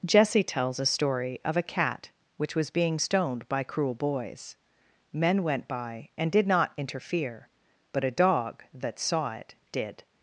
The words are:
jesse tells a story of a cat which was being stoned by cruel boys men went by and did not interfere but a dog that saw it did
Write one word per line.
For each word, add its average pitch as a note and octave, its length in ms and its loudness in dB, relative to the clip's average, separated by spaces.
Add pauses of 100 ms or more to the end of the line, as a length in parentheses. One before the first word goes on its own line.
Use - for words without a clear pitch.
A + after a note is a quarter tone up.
jesse G#3 400 6
tells B2+ 360 -2
a C#3 60 -2
story B2+ 600 0
of D3+ 100 -2
a F3 60 2
cat - 480 -2 (280)
which - 180 -4
was D#3 160 0
being E3 260 0
stoned D3 500 0
by C3+ 160 0
cruel C3+ 300 -2
boys B2+ 600 -4 (580)
men F3 300 2
went C#3+ 240 0
by A#2+ 500 -8
and D#3+ 140 0
did G3+ 160 4
not F3+ 280 4
interfere C3+ 760 -6 (440)
but C#3 100 0
a C3 80 0
dog C#3+ 600 2
that B2 260 -6
saw D3 340 -2
it - 220 -14 (160)
did G#2+ 320 -6 (200)